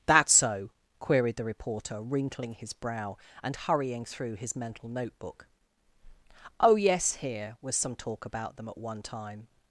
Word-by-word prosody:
"That - - +8
so!" 100 -2 +8 0.3
queried 120 -3 +2
the 120 - -6
reporter, 110 -1 -7
wrinkling 130 -1 -4
his 115 0 -10
brow, 110 -5 -7 0.3
and 130 +3 -4
hurrying 125 -6 -1
through 120 -3 -7
his 115 +2 -6
mental 115 -2 -9
notebook. 120 -1 -9 1.1
"Oh, 225 -1 +9
yes 195 -4 +3
here 110 -5 -8
was 130 -1 -3
some 125 - +1
talk 110 -1 -9
about 110 0 -8
them 110 +1 -12
at - - -14
one 110 -1 -9
time. 105 0 -11
115 Hz, 155 wpm, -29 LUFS, 110-125 Hz, 1.1 s, Oh